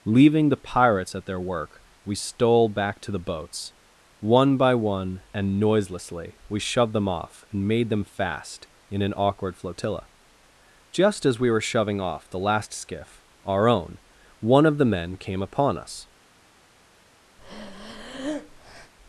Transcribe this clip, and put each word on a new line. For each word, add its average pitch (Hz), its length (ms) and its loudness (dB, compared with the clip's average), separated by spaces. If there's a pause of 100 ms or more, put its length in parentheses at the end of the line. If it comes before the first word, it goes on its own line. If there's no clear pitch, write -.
Leaving 147 440 6
the 139 80 2
pirates 113 560 2
at 95 140 -10
their 92 120 -6
work, 90 440 -8 (200)
we 101 120 -6
stole 117 520 4
back 101 320 -4
to - 120 -10
the 98 80 -4
boats. 85 540 -10 (460)
One 131 380 4
by 127 160 4
one, 95 480 -2 (100)
and 98 280 -2
noiselessly, 92 800 -2 (100)
we 104 100 -4
shoved 117 340 0
them 104 140 0
off - 440 -8
and 98 160 -2
made 113 240 0
them 104 120 -2
fast - 640 -8 (220)
in 101 140 -2
an 98 100 -2
awkward 98 420 -2
flotilla. 92 520 -8 (840)
Just 202 320 0
as 123 160 2
we 123 120 2
were 110 100 2
shoving 104 400 -2
off 82 260 -6
the 90 120 -8
last 104 340 -2
skiff, - 480 -14 (220)
our 101 260 2
own, 95 300 -2 (400)
one 135 260 6
of 151 140 2
the 143 60 4
men 90 320 -2
came 95 240 -6
upon 104 360 -2
us. - 300 -14 (3000)